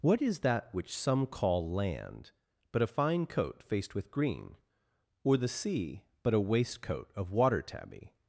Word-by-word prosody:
What 195 Hz, +10 st, +6 dB
is 230 Hz, -, +1 dB
that 120 Hz, -8 st, +1 dB
which 90 Hz, -1 st, -5 dB
some 135 Hz, -1 st, +2 dB
call 90 Hz, -8 st, 0 dB
land 95 Hz, -1 st, -4 dB, 0.4 s
but 115 Hz, -, +1 dB
a 115 Hz, -, +5 dB
fine 155 Hz, +7 st, +1 dB
coat -, -, -3 dB
faced 100 Hz, -2 st, -3 dB
with 100 Hz, 0 st, -5 dB
green, 145 Hz, +1 st, -2 dB, 0.7 s
or 135 Hz, 0 st, +7 dB
the 125 Hz, -1 st, 0 dB
sea 125 Hz, -, -3 dB, 0.2 s
but 120 Hz, -, +2 dB
a 110 Hz, -, +6 dB
waistcoat 115 Hz, +3 st, -1 dB
of 100 Hz, -2 st, -6 dB
water 125 Hz, +5 st, +5 dB
tabby? -, -, -13 dB
120 Hz, 165 wpm, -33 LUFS, 100-140 Hz, 0.7 s, or